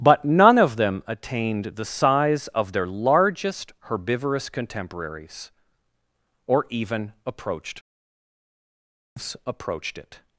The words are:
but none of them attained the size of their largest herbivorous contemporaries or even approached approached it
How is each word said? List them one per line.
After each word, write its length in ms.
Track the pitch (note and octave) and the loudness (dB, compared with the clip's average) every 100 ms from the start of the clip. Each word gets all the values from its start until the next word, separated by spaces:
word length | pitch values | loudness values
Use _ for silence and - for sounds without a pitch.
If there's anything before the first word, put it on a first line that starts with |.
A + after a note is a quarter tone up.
but 240 | B2+ D3 | 8 6
none 320 | D3 E3+ G#3 A#3+ | 4 6 8 8
of 200 | E3+ A2 | 4 2
them 260 | G#2 F#2+ | 0 0
attained 680 | - A2+ - A#2+ A2+ G#2 G2+ G#2+ | -8 -10 -6 -4 -2 -4 -6 -8
the 80 | |
size 640 | G#2+ - C#3 C#3 D3+ D3 - | -10 2 2 4 2 0 -2
of 240 | - G2 | -4 -2
their 160 | G2 F2+ | -2 -2
largest 840 | G2 A#2+ D#3 G3 E3+ G3 - - _ | -2 2 4 4 0 -6 -6 -16 _
herbivorous 680 | - A2 F2+ A#2+ C#3+ C#3 - | -8 -6 -2 -4 -2 -4 -6
contemporaries 1040 | - A#2 G#2+ F2+ F2 D#2+ D#2 D#2 - - _ _ _ _ _ _ _ _ _ - | -8 -8 -8 -8 -8 -10 -10 -16 -18 -20 _ _ _ _ _ _ _ _ _ 0
or 180 | C3+ - | 0 0
even 420 | A#2+ G#2 A2 G#2 _ - | -8 -4 -6 -6 _ -12
approached 560 | - G#2+ D#2+ - - _ _ _ _ _ _ _ _ _ _ _ _ _ - - - - | -10 -8 -8 -10 -18 _ _ _ _ _ _ _ _ _ _ _ _ _ -16 -14 -10 -10
approached 520 | - - D#2+ - - | -8 -8 -8 -10 -14
it 240 | - - _ | -20 -20 _